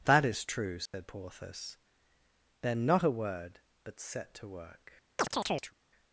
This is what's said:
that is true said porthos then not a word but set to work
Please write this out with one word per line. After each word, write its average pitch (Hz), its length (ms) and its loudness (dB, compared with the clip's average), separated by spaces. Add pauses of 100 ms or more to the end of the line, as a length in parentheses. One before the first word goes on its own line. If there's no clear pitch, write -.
that 143 200 8
is 113 200 0
true 92 340 -2
said - 320 -10
porthos - 720 -12 (840)
then 117 240 2
not 175 180 6
a 160 60 6
word 98 500 -4 (240)
but - 160 -14
set - 360 -8
to 107 120 -12
work 85 440 -14 (1200)